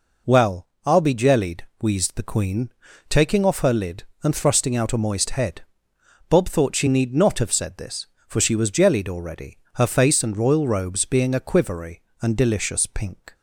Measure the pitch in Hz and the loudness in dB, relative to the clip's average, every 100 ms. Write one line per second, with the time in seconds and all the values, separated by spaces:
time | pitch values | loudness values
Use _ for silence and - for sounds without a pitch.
0 | _ _ - 127 110 90 _ _ - 175 | _ _ 2 4 4 -2 _ _ 2 2
1 | 156 120 127 131 92 82 - _ 110 98 | 2 2 2 4 0 -8 -16 _ -2 -2
2 | - - - 113 95 101 127 _ - - | -4 -6 -4 -2 -2 -4 -6 _ -20 -20
3 | _ 143 156 208 196 - 139 117 92 90 | _ 2 2 2 2 2 0 0 -2 -10
4 | - _ - 147 151 - 135 120 110 117 | -18 _ -4 0 0 0 -2 -2 -2 -2
5 | 107 98 - - 110 - - _ _ _ | -2 -2 -4 -2 -4 -6 -20 _ _ _
6 | _ _ _ 165 185 - 139 - 139 131 | _ _ _ 2 2 -2 -2 0 0 0
7 | 127 131 196 - 120 - 82 87 76 - | 0 2 2 2 -2 -2 -6 -12 -12 -12
8 | - _ _ 113 - 110 110 127 190 123 | -14 _ _ -2 0 0 0 2 2 2
9 | 95 87 85 80 67 - _ - 123 - | -4 -10 -10 -12 -16 -18 _ -2 0 4
10 | 131 - 117 101 120 156 143 101 92 98 | 2 2 -2 -2 2 2 2 -2 -2 -4
11 | - 131 127 131 - 185 - 85 85 85 | -2 0 0 -2 0 0 0 -8 -12 -16
12 | _ _ 117 110 123 107 - - - - | _ _ -2 2 0 0 -4 -4 -4 -4
13 | 98 - - _ | -8 -10 -20 _